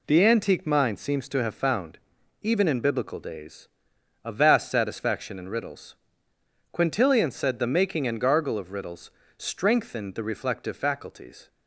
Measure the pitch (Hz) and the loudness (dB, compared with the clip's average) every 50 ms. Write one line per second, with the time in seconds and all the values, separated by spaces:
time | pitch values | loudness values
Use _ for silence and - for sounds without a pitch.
0 | _ - 147 165 190 220 240 220 - 202 190 156 - 156 147 147 135 117 104 - | _ 4 4 6 6 6 4 4 4 2 0 0 2 0 2 2 2 2 0 -4
1 | - - 143 139 - - - 135 117 113 - - - 135 123 101 87 80 - - | -2 -2 -2 -2 -2 -4 -4 -2 -2 -2 -4 -2 -2 0 0 -2 -4 -8 -14 -20
2 | _ _ _ _ _ _ _ _ - 214 226 196 202 170 135 120 113 143 131 127 | _ _ _ _ _ _ _ _ -2 -2 0 2 2 2 2 2 0 0 0 -2
3 | 107 - 95 85 85 87 82 78 76 78 - - - _ _ _ _ _ _ _ | -6 -6 -10 -8 -8 -8 -10 -10 -12 -14 -18 -20 -20 _ _ _ _ _ _ _
4 | _ _ _ _ _ 117 104 110 147 156 147 120 - - - 123 113 107 - - | _ _ _ _ _ -10 0 4 6 6 6 6 4 0 0 0 0 0 -4 -4
5 | - 120 107 - - - 101 92 90 92 104 113 92 85 73 - - - - _ | -2 -2 -2 -2 -6 -10 -10 -10 -8 -6 -6 -6 -6 -8 -14 -14 -18 -20 -20 _
6 | _ _ _ _ _ _ _ _ _ _ _ _ _ _ - - 170 165 - - | _ _ _ _ _ _ _ _ _ _ _ _ _ _ 0 0 0 2 4 2
7 | 247 285 269 233 180 135 - - - 135 123 110 123 117 135 175 196 185 - 165 | 4 4 4 4 2 0 -2 -2 -2 -2 0 0 -2 0 2 2 0 0 -2 -4
8 | 135 120 113 110 120 127 143 160 156 139 117 104 92 90 98 101 92 87 87 85 | -2 -2 -2 0 2 2 2 2 0 0 -4 -4 -4 -6 -8 -8 -6 -8 -10 -12
9 | - - _ _ _ _ _ _ - - - - - 202 240 240 - - - 113 | -14 -20 _ _ _ _ _ _ -10 -10 -6 0 2 2 2 2 -2 -4 -8 -6
10 | 104 98 90 - 104 110 107 - - 131 117 - - 113 92 - - 143 139 135 | -6 -6 -6 -4 -4 -4 -6 -4 -2 -4 -4 -2 -4 -6 -6 -2 -2 -4 -4 -4
11 | - 90 _ - - 62 - - - _ _ _ _ | -10 -14 _ -14 -18 -16 -18 -20 -20 _ _ _ _